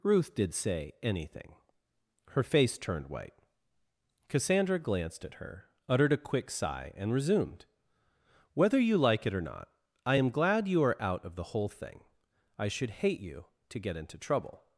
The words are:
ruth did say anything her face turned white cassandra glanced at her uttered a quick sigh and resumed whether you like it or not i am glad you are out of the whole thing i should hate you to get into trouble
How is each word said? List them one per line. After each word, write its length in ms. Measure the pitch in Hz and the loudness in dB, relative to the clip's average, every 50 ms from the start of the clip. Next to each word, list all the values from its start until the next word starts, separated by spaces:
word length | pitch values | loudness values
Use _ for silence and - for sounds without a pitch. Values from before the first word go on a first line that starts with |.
| - | 4
ruth 300 | 202 208 190 160 - _ | 4 4 4 4 0 _
did 200 | - 104 85 - | -2 -2 0 -2
say 400 | - - 107 90 80 73 73 _ _ - | -4 -2 -2 -2 -2 -4 -8 _ _ -2
anything 520 | 117 101 87 78 76 - - - - - _ _ _ _ _ _ _ _ _ _ _ _ _ _ - | -2 0 -2 -4 -8 -12 -16 -18 -18 -20 _ _ _ _ _ _ _ _ _ _ _ _ _ _ -4
her 140 | - 139 123 | -2 -2 0
face 340 | - - 151 135 113 - | 4 4 4 4 4 2
turned 300 | - - - 90 78 67 | -4 -6 -4 -4 -4 -6
white 260 | 69 71 57 50 50 _ _ _ _ _ _ _ _ _ _ _ _ _ _ _ _ _ _ _ _ | -8 -8 -10 -10 -12 _ _ _ _ _ _ _ _ _ _ _ _ _ _ _ _ _ _ _ _
cassandra 500 | - 143 - - 185 196 196 180 190 170 | -2 -2 2 2 2 2 2 2 0 -2
glanced 440 | 151 123 101 90 82 82 - - - | 0 0 0 0 0 -4 -8 -10 -14
at 100 | - - | -14 -12
her 340 | - - - - 95 - _ _ _ _ | -12 -14 -14 -14 -16 -18 _ _ _ _
uttered 260 | - 127 127 147 143 147 | 0 4 4 6 4 4
a 40 | |
quick 320 | - - - - 127 - - | 0 0 -2 -2 -2 -2 -4
sigh 420 | - - - 80 67 65 65 71 - | -6 -4 -4 -4 -4 -6 -10 -12 -10
and 180 | - 98 107 120 | -6 -2 0 0
resumed 520 | 135 139 160 208 196 107 - - - - _ _ _ _ _ _ _ _ _ _ _ _ _ _ _ _ _ _ | 0 2 2 2 2 2 -2 -6 -16 -20 _ _ _ _ _ _ _ _ _ _ _ _ _ _ _ _ _ _
whether 260 | 139 175 214 262 269 | 2 2 4 4 4
you 180 | 240 226 220 | 4 4 4
like 280 | 185 139 120 110 107 - | 4 6 4 4 4 0
it 80 | 113 98 | -2 -2
or 80 | 92 | -2
not 280 | 82 69 50 50 50 _ _ _ _ _ _ _ _ | -4 -4 -8 -12 -14 _ _ _ _ _ _ _ _
i 100 | 123 | 2
am 160 | 135 139 131 127 | 4 4 4 2
glad 380 | 113 147 160 185 208 226 208 | 2 2 2 2 2 0 0
you 160 | 196 185 165 | 2 2 4
are 180 | 147 123 - - | 4 4 2 0
out 240 | 107 95 90 - - | 0 -2 -2 -2 -6
of 100 | 90 82 | -10 -10
the 160 | 90 85 - - | -10 -10 -4 -2
whole 140 | 110 104 101 | -2 -2 -2
thing 360 | - - - - - - _ _ _ _ _ _ _ _ _ _ _ | -6 -10 -14 -14 -14 -18 _ _ _ _ _ _ _ _ _ _ _
i 120 | - 104 104 | -4 -4 -4
should 220 | - - 139 117 | -2 -4 -6 -6
hate 300 | 95 - - 202 185 - | -4 -2 0 0 0 -2
you 260 | 101 85 69 73 - _ _ _ _ _ | -8 -12 -12 -14 -16 _ _ _ _ _
to 80 | - 117 | -12 -6
get 180 | 95 101 85 | -6 -6 -6
into 200 | 80 80 - - | -6 -10 -12 -14
trouble 460 | 80 - - 151 127 - - - - _ _ _ | -18 -4 -2 -2 -2 -2 -6 -16 -20 _ _ _